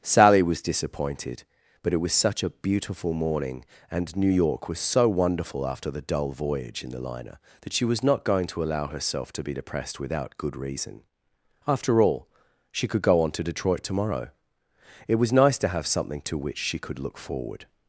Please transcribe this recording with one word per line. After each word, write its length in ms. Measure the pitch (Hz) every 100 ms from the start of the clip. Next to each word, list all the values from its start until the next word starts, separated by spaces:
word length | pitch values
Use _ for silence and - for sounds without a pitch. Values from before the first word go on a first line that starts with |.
Sally 380 | - - 104 101
was 220 | 85 80
disappointed, 800 | - - 76 - 71 71 64 60 - _ _ _
but 100 | 85
it 80 | 82
was 120 | 85
such 280 | - 107 -
a 80 | 90
beautiful 640 | - 95 101 - 95 85
morning, 520 | 82 80 78 67 64 - - _
and 240 | 85 85
New 160 | 98 95
York 360 | 92 80 65 -
was 120 | 82
so 280 | - 131 120
wonderful 600 | 90 90 85 82 69 67
after 240 | 65 78
the 100 | 71
dull 300 | 69 78 71
voyage 520 | 65 73 71 60 55
in 60 | 64
the 120 | 62
liner 360 | 64 62 57 - _ -
that 120 | -
she 100 | -
was 180 | 117 113
not 220 | 135 135
going 220 | - 95 87
to 180 | -
allow 220 | 80 78 73
herself 480 | 76 - 71 62
to 100 | -
be 80 | 73
depressed 480 | 65 - 73 67 -
without 380 | 67 76 67 -
good 180 | 73 65
reason. 480 | 67 69 - 53 _ _ _ _ _ _ -
After 320 | 135 - 113
all, 300 | 101 65 - _ _ _ _
she 160 | - 120
could 140 | 107
go 180 | 98 87
on 120 | 80
to 120 | -
Detroit 400 | 82 82 95 85
tomorrow. 460 | - 95 107 67 60 _ _ _ _ _ - - -
It 100 | 113
was 180 | 117
nice 240 | 131 139 135
to 80 | 92
have 180 | 87 -
something 360 | 90 - 73
to 160 | - 76
which 200 | 69 -
she 220 | - 78
could 200 | - 65
look 180 | 67 -
forward. 480 | - 69 57 50 - _